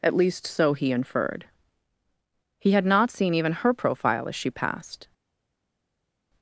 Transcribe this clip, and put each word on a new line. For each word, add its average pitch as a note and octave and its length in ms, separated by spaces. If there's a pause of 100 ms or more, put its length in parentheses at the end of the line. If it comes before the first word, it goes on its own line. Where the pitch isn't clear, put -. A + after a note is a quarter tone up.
At E3 120
least F3+ 320
so D3+ 260
he C#3 180
inferred. - 540 (1120)
He G3 120
had G3 140
not G3 260
seen F#3 220
even E3 200
her A#3+ 200
profile B2 540
as - 80
she - 160
passed. - 560 (1300)